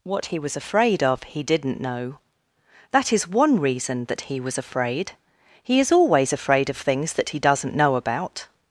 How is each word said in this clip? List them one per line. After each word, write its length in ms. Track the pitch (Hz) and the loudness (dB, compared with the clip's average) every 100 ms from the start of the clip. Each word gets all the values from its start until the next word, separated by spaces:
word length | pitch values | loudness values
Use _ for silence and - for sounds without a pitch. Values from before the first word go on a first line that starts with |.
What 240 | 185 196 - | -6 -8 -6
he 120 | 170 | -6
was 180 | 147 143 | -6 -8
afraid 460 | - 208 240 185 | -2 2 2 2
of, 200 | 135 131 | 2 0
he 200 | - 151 | -4 -10
didn't 360 | 143 160 139 - | 0 0 0 -4
know. 400 | 131 123 123 139 _ _ _ _ _ _ _ | -6 -6 -8 -10 _ _ _ _ _ _ _
That 220 | 269 254 | 0 2
is 140 | 214 170 | -2 0
one 320 | 208 302 233 | 2 4 4
reason 460 | 139 127 - 123 | 2 -2 -4 -6
that 160 | 120 - | -4 -6
he 180 | - 135 | -6 -6
was 180 | 127 127 | -4 -6
afraid. 560 | - 131 123 131 196 - _ _ _ _ | -6 -4 -2 -4 -8 -12 _ _ _ _
He 160 | - 262 | 0 2
is 120 | 269 | 4
always 420 | 349 330 147 135 | 4 6 4 4
afraid 360 | 143 - 139 139 | -2 2 2 2
of 80 | 135 | -2
things 360 | - 135 156 | -2 -2 -2
that 160 | - - | -4 -4
he 100 | 147 | 0
doesn't 360 | 143 139 135 | 2 2 -2
know 200 | 147 147 | 2 2
about. 520 | 127 117 120 180 - - _ _ | 2 -2 -6 -6 -12 -18 _ _